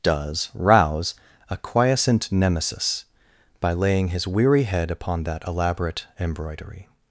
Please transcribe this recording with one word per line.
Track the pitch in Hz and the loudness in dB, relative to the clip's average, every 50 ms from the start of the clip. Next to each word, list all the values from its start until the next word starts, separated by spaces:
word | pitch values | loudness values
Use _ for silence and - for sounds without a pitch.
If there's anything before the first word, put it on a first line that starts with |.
| - | 2
Does | 90 78 73 73 76 78 - - - - | 2 0 0 -2 -6 -6 -6 -8 -8 -8
rouse | - 90 98 110 107 85 76 78 78 85 - - - _ _ _ _ _ - | 0 4 6 6 6 6 4 0 -4 -4 -6 -8 -12 _ _ _ _ _ -10
a | 95 | -8
quiescent | - - - - 120 123 127 135 127 - 135 117 110 - - | -8 -8 -2 0 2 4 4 2 2 2 2 2 2 0 0
Nemesis | 98 95 95 92 87 80 - - - - - - - - - _ _ _ _ _ _ _ _ _ _ _ | 2 2 4 2 2 0 -2 -6 -6 -4 -4 -4 -4 -6 -12 _ _ _ _ _ _ _ _ _ _ _
by | - 87 85 | -2 -2 0
laying | 87 98 98 98 95 95 87 | 0 2 2 2 2 0 0
his | 87 90 - | -2 -4 -4
weary | 92 92 104 120 135 143 143 135 | -2 0 2 4 4 4 4 2
head | 101 98 87 85 82 | 0 -2 -2 -2 -2
upon | 87 - - 92 87 85 80 | -4 -6 -4 -4 -4 -2 -2
that | 82 80 82 - | -4 -6 -6 -6
elaborate | 90 85 87 85 87 87 - 87 82 82 - - _ _ - | -6 -2 0 0 0 0 -2 -4 -4 -6 -8 -12 _ _ -6
embroidery? | 90 85 80 80 78 78 78 - - - 82 87 92 _ _ _ _ _ | -4 -4 -4 -6 -8 -10 -10 -12 -14 -14 -16 -18 -20 _ _ _ _ _